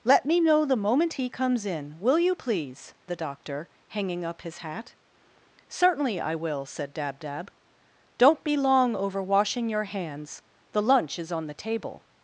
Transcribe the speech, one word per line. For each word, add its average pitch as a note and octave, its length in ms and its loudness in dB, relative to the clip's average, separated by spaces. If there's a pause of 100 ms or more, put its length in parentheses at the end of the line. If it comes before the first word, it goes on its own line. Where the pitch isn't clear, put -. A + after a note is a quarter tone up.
"Let B3+ 220 4
me E4 140 2
know D#4 260 4
the A#3 220 0
moment C#4+ 340 2
he B3+ 100 -2
comes B3 360 -2
in, D#3 340 -6
will B3 180 2
you, F4 160 2
please?" E3 600 -4 (120)
the E3+ 160 -6
Doctor, D3 480 -6 (200)
hanging F3+ 340 -4
up E3+ 180 -6
his E3 160 -10
hat. E3 380 -10 (720)
"Certainly C4+ 520 0
I D#3+ 140 -2
will," D3+ 320 -4
said C#3+ 260 -8
Dab C#3+ 280 -6
Dab. D3+ 320 -8 (680)
"Don't C#4 240 6
be D4 140 0
long C4 400 4
over G3 260 -2
washing G#3 480 0
your G#3+ 140 -2
hands; D#3+ 580 -8 (300)
the G#3+ 100 2
lunch G#3+ 380 2
is E3 120 -6
on D#3+ 140 -2
the D3+ 80 -8
table." G#3 480 -6 (220)